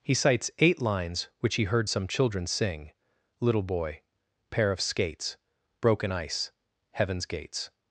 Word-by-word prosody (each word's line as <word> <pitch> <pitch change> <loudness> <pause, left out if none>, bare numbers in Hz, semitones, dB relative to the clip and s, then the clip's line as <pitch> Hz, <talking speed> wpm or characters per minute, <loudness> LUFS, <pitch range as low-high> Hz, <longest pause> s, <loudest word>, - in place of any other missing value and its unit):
He 140 - +2
cites 125 -2 +4
eight 160 -1 +7
lines 90 -6 -1
which - - +1
he 115 - +2
heard 115 +1 +1
some 100 -1 0
children 100 -5 +1
sing: 80 -7 -1 0.5
"Little 120 -4 +3
boy, 85 -5 -4 0.5
Pair 105 -3 +3
of 95 - -2
skates, - - -1 0.4
Broken 105 -3 +3
ice, 85 -5 -2 0.4
Heaven's 95 -3 -1
gates. - - -6
100 Hz, 145 wpm, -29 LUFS, 90-115 Hz, 0.5 s, eight